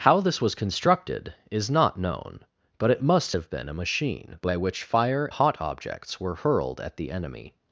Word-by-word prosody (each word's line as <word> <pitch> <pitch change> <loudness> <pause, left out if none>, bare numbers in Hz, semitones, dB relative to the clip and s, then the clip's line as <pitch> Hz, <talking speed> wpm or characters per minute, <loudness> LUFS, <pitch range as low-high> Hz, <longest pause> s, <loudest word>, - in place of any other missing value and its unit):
How - - +8
this 180 -6 +1
was 110 -5 +2
constructed 175 - +1 0.2
is 105 -1 -1
not 160 +3 +5
known, 90 -2 -5 0.4
but 110 - +3
it 125 +1 +3
must 175 - +4
have 90 -4 -3
been 65 - -7
a 75 - -9
machine 85 +2 -2
by 90 0 0
which 95 +1 -2
fire 125 +5 +2
hot - - +2
objects - - -7
were - - -4
hurled 65 0 0
at - - -9
the - - -6
enemy. 85 -9 -9
105 Hz, 185 wpm, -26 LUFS, 90-145 Hz, 0.4 s, How